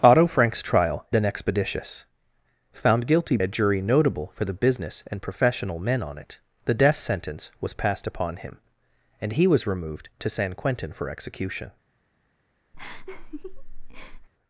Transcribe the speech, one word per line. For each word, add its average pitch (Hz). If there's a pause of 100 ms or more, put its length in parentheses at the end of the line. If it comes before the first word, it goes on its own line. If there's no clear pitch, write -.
Otto 127
Frank's 117
trial 87
been 107
expeditious. - (720)
Found 120
guilty 151
a 98
jury 101
notable 110
for -
the 95
business 101
and 101
professional 98
men 113
on 73
it, - (260)
the 120
death 135
sentence - (120)
was -
passed -
upon 87
him - (640)
and 104
he 165
was 156
removed 85 (100)
to -
San 98
Quentin 127
for -
execution. - (2750)